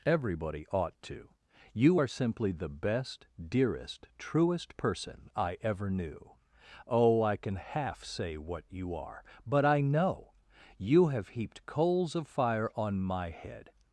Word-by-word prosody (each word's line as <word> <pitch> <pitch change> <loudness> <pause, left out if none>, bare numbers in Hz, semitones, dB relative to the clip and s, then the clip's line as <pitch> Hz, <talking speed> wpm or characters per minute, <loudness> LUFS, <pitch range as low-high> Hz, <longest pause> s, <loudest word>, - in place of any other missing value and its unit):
"Everybody 80 - 0
ought - - -1
to. - - -13 0.4
You 150 +11 +7
are 145 - +4
simply 115 -5 -1
the 80 -1 -7
best, 105 - -3 0.2
dearest, 120 - 0
truest 170 +2 0
person - - -4
I - - -1
ever 105 -3 -2
knew. 90 -5 -6 0.5
Oh, 115 -1 +6
I 105 -2 +2
can 100 -1 -6
half 85 - -5
say 80 -3 -6
what 80 +1 -9
you 90 -2 -7
are, - - -11 0.2
but 145 0 +3
I 145 0 +6
know! 155 +7 +1 0.4
You 160 - +6
have 130 - -3
heaped 115 -5 -9
coals 175 +1 +1
of 165 -4 -2
fire 115 -2 0
on 105 -4 -2
my 90 -2 -3
head. 80 - -15
110 Hz, 145 wpm, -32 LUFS, 90-145 Hz, 0.5 s, You